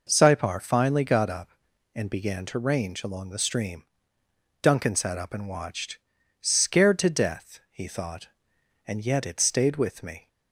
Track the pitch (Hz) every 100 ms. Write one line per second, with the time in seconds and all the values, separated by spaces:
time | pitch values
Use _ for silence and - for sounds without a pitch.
0 | - - 151 143 104 90 - 123 135 143
1 | 135 120 104 87 - _ _ _ _ 120
2 | 101 98 101 95 92 123 123 143 98 87
3 | 104 92 92 98 - 123 101 87 _ _
4 | _ _ _ _ _ _ 151 139 127 98
5 | 98 90 90 104 98 92 85 - - -
6 | _ _ _ _ - - - 170 202 190
7 | 180 151 95 80 - - _ - 90 -
8 | 87 82 - _ _ _ _ _ - 104
9 | 110 139 92 - - - 135 147 107 -
10 | 90 80 _ _ _